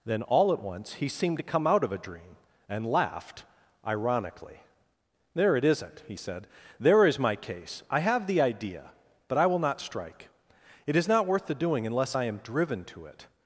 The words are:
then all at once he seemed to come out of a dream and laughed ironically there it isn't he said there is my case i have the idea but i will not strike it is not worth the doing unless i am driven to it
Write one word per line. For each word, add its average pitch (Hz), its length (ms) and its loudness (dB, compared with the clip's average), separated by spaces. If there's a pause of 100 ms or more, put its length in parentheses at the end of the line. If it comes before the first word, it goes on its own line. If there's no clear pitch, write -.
then 110 180 -2
all 180 280 4
at 160 100 0
once 98 320 -8
he - 140 -4
seemed 165 300 -2
to - 60 -6
come 156 240 0
out 185 160 4
of 101 80 -2
a 98 60 -4
dream 87 400 -14 (300)
and 110 180 -4
laughed 117 600 -2 (400)
ironically 110 760 -2 (720)
there 175 220 4
it 123 80 2
isn't 143 440 0
he 104 80 -8
said 92 340 -10 (320)
there 196 260 8
is 143 140 2
my 110 160 2
case - 540 -12
i 139 100 0
have 214 260 0
the 185 160 2
idea 104 500 -2 (360)
but 131 100 0
i 165 80 6
will 180 140 2
not 147 200 -2
strike - 500 -10 (560)
it 147 100 0
is 170 120 2
not 220 180 4
worth 190 200 0
the - 80 -4
doing 135 320 0
unless 127 300 0
i 127 120 0
am 107 120 -2
driven 117 480 -4
to 82 200 -16
it - 220 -20 (180)